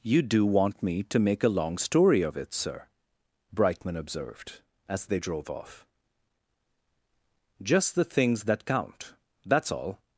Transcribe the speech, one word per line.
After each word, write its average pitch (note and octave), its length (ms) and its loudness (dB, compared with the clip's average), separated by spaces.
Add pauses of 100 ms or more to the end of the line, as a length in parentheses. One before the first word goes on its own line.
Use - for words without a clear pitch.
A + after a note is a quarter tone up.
"You B2+ 180 2
do A2 240 2
want G2 360 2
me F#2 220 -2
to - 160 0
make G2+ 240 2
a B2 60 4
long F2 280 -2
story D#3+ 460 2
of D2+ 160 -4
it, C2+ 160 -10
sir," - 340 -10 (640)
Brightman F2+ 440 0
observed, D2+ 680 -10 (260)
as G2 180 -6
they F#2+ 140 -2
drove D#2 320 -6
off. - 360 -12 (1700)
"Just D3+ 340 2
the E3+ 100 2
things A#2+ 400 0
that A2 200 0
count, - 500 -6 (300)
that's C#3+ 280 0
all." D2+ 260 -6 (180)